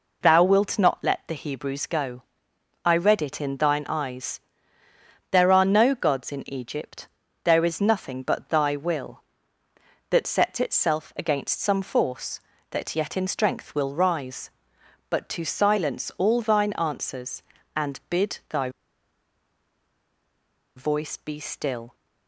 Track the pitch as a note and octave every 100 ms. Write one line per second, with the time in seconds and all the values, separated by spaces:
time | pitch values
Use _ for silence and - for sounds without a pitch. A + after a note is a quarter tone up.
0 | _ _ E3+ E3 F#3 G3 G3+ - G3 -
1 | D3+ - - D3+ D3+ C3+ C#3 C#3 - D#3+
2 | C3+ B2 _ _ _ _ _ _ F3 E3+
3 | F#3 G#3+ C#3+ - C#3+ C#3 D3+ D3 - D#3
4 | C3+ B2+ - - _ _ _ _ _ _
5 | _ _ _ F#3 F3+ F#3 F#3+ G#3 B3 C4
6 | E3 C3+ - C#3+ C3 C3+ A#2+ C#3+ - -
7 | - _ _ _ - E3 E3+ D#3 G#3 G#3
8 | - C3 B2+ C#3 - D#3+ D3 C#3+ D#3+ D#3
9 | B2 B2 _ _ _ _ _ _ _ _
10 | _ F3 - - - - - - E3+ D#3
11 | - - D#3+ C#3 - - - G3 F#3+ B3+
12 | C#3+ B2+ - - _ _ _ - - D#3
13 | D3+ F#3+ F#3 - G3+ A#2+ - D3 C#3 C#3+
14 | F#3 D#3+ C3 - - _ _ _ _ _
15 | _ D#3 - - E3 - G3+ G#3+ D#3+ A#2+
16 | - - G3 A#3+ A3+ G#3+ G#3 - E3 -
17 | - C3 B2+ - _ _ _ D#3 D3 C#3
18 | _ F3+ G#3 - _ D3 C3 - _ _
19 | _ _ _ _ _ _ _ _ _ _
20 | _ _ _ _ _ _ _ - D3+ D3+
21 | D#3 - - D3+ - - C#3+ B2 A#2 _
22 | _ _